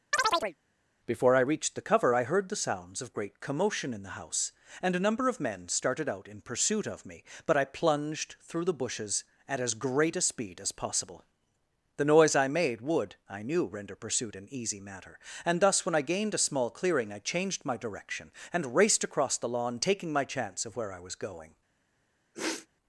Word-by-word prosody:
Before 125 +2 +4
I 130 - +7
reached 150 +5 +1
the - - -7
cover 210 - +4
I 125 - +4
heard 185 - 0
the 210 - -5
sounds 95 - -3
of 125 - -11
great 100 - -8
commotion 155 - -1
in 100 -3 -11
the 95 - -11
house, - - -1 0.3
and 185 +1 +1
a 180 - 0
number 225 +5 +2
of 250 -1 0
men 90 -2 -4
started 130 - 0
out 100 +1 -6
in 105 0 -16
pursuit 195 - +1
of - - -9
me, - - -17 0.2
but 160 -3 +4
I 135 - +4
plunged 155 -1 -1
through 170 0 -5
the 185 - +2
bushes 110 - -2 0.2
at 135 -1 -2
as 120 -3 0
great 140 +8 +1
a 180 - -2
speed 110 - 0
as - - 0
possible. - - -3 0.7
The 145 - +1
noise 155 +1 +8
I 135 -2 +5
made 135 -6 0
would, 160 +6 -1
I 100 +1 -10
knew, 165 +11 0
render 100 -2 -11
pursuit 110 0 -2
an 95 +1 -14
easy 115 -6 -4
matter, 100 -2 -15 0.3
and 170 0 +2
thus 195 -1 +5
when 185 - +1
I 155 - +4
gained 200 +8 -1
a - - +5
small 130 -5 +1
clearing 170 - 0
I 105 - -10
changed 180 - -2
my 125 -4 -2
direction, - - -8 0.2
and - - -2
raced - - +7
across - - 0
the - - -4
lawn, 120 0 -3
taking 185 +1 0
my 140 -2 +1
chance - - -4
of - - -13
where - - -5
I 90 - -12
was 90 0 -9
going. 80 -1 -11
135 Hz, 200 wpm, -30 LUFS, 105-170 Hz, 0.7 s, noise